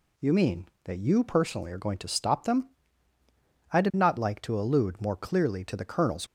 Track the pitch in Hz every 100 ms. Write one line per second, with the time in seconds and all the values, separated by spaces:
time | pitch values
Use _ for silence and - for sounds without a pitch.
0 | _ _ 139 185 156 87 90 _ - 90
1 | 107 214 240 165 165 110 87 92 104 98
2 | - - 101 135 - 254 254 _ _ _
3 | _ _ _ _ _ _ _ 165 196 190
4 | 180 120 110 101 - 110 107 147 101 90
5 | 107 95 - 185 151 95 92 98 95 -
6 | 151 80 -